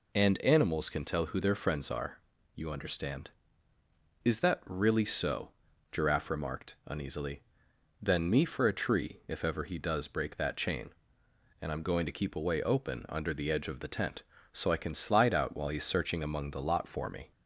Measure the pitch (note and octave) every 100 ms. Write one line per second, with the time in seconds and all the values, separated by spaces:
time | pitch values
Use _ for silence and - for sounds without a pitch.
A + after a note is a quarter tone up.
0 | _ G2+ G2+ F#2+ - D#3 G#2 D#2+ - D#2+
1 | - E2+ D#2 F#2 G2 G2+ - D2+ C#2 A#1+
2 | - - _ _ _ - D#2+ D2 - -
3 | C#2+ C#2 C#2 _ _ _ _ _ _ _
4 | _ _ A#2+ A2+ F3+ - - F2+ G#2+ A2
5 | G#2 - D#2 A#1+ - _ _ _ _ -
6 | D2+ D2 - D#2 C#2 C2 - - - D2+
7 | C#2 D2 C#2+ C#2 _ _ _ _ _ _
8 | G2 F2 E2+ A#2 E3+ - A#2+ G2 - G2+
9 | - - - - E2 D#2+ D2+ E2+ D#2+ D#2
10 | - - D2+ - C#2+ - - C#2+ G#1+ -
11 | _ _ _ _ _ _ E2 D#2 D#2+ E2+
12 | D2+ - F#2+ - E2 E2 - C3+ - C#2+
13 | - D#2+ D#2 D2 D2 D#2 D2 C#2 - -
14 | F#2+ - _ - _ - F#2 E2 E2+ D2+
15 | - G#2 A#2+ F2 C#2 - C#2+ D2 - F2+
16 | D#2+ E2 D2+ D2+ C#2+ C#2 D2 E2+ - D2+
17 | C#2 G1+ - _